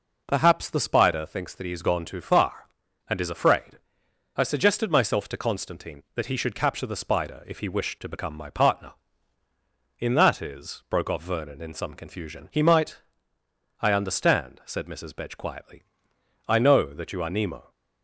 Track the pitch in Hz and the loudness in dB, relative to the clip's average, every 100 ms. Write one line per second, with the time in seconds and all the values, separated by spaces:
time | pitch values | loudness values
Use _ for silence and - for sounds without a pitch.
0 | _ _ - 135 165 165 - 151 - 131 | _ _ -2 4 4 4 0 -4 2 4
1 | 95 80 78 101 90 - 92 87 87 87 | 6 4 -4 -6 -8 -8 -6 -2 0 0
2 | 85 92 - 180 90 - - _ _ _ | -2 -10 2 4 4 -2 -20 _ _ _
3 | _ 95 87 85 165 87 - - _ _ | _ -4 -2 2 4 4 0 -20 _ _
4 | _ _ _ - - 143 196 - 208 151 | _ _ _ -2 -2 2 2 2 2 2
5 | 113 110 - - 120 98 - 85 - 73 | 2 -2 -2 -4 -2 -2 -6 -12 -12 -14
6 | _ - 110 135 123 - 147 - 113 107 | _ -8 -4 -2 -2 0 -2 0 -6 -6
7 | - 90 76 65 - - 95 98 - - | 0 0 0 -10 -14 -8 -4 -2 -4 -8
8 | 87 - 82 76 73 - 139 - - - | -10 -6 -8 -8 -10 2 2 2 -12 -20
9 | _ _ _ _ _ _ _ _ _ _ | _ _ _ _ _ _ _ _ _ _
10 | 120 127 180 - 78 71 71 - _ 90 | 0 4 4 2 -8 -10 -14 -16 _ 0
11 | 85 85 85 85 76 71 80 80 85 71 | 0 -4 -2 -4 -4 -10 -10 -8 -8 -8
12 | - 85 80 - - 151 156 160 160 - | -14 -10 -10 -12 -4 2 4 4 2 -10
13 | _ _ _ _ _ _ _ _ 110 101 | _ _ _ _ _ _ _ _ 2 2
14 | 95 - 170 110 65 - - 98 80 80 | 0 0 2 2 -2 -20 -8 -8 -8 -10
15 | 82 78 78 - 85 69 - 73 _ _ | -10 -10 -12 -8 -8 -8 -16 -20 _ _
16 | _ _ _ _ - 113 127 131 73 73 | _ _ _ _ 0 2 6 4 2 -6
17 | 85 92 82 98 101 64 _ _ _ _ | -8 -4 -2 -2 -4 -6 _ _ _ _